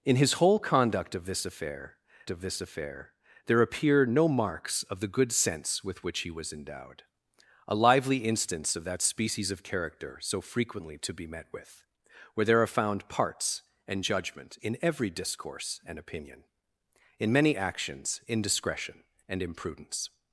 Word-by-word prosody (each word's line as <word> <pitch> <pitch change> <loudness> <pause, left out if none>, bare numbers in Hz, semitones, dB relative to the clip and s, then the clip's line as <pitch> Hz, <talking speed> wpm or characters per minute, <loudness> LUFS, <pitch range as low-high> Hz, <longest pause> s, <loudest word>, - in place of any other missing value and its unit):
In 135 - +5
his 135 0 +6
whole 185 +5 +7
conduct 115 - +2
of 95 -1 -7
this 95 - -2
affair 70 -2 -9 0.3
of 95 -1 -7
this 95 - -4
affair, 70 -2 -10 0.3
there 115 0 +6
appear 145 +3 +5
no 155 +7 +5
marks 110 - 0
of 100 -2 -9
the 110 - -2
good 130 +3 +2
sense - - +2
with - - -9
which - - -3
he 85 - -5
was 80 -1 -7
endowed: 75 -2 -14 0.6
a 100 - -2
lively 130 +4 +6
instance 110 - 0
of 85 - -8
that 90 0 -6
species 110 -3 +1
of 100 - -6
character - - -6
so - - -2
frequently 80 -11 -5
to - - -5
be 85 - -11
met 80 -1 -13
with; - - -15 0.5
where 110 - +2
there 115 +1 +6
are - - +4
found 105 -1 -1
parts - - -1 0.3
and 95 -1 -4
judgment - - -3
in 110 +2 -4
every 150 - 0
discourse - - -5
and - - -11
opinion; 70 -6 -13 0.7
in 110 +1 +1
many 145 +2 +6
actions, 70 -7 -3
indiscretion 110 -4 -1 0.2
and 95 0 -4
imprudence. 85 -3 -6
105 Hz, 160 wpm, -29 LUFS, 85-120 Hz, 0.7 s, whole